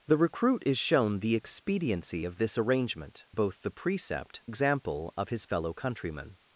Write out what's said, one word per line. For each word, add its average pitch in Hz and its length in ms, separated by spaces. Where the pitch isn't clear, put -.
The 151 100
recruit 226 480
is 135 120
shown 107 420
the 113 160
expediency 110 880
of 87 140
this 110 200
arrangement 117 720
both 101 320
the 98 80
precept - 720
example 113 720
of 98 120
his 117 160
fellow 82 280
countrymen. 87 640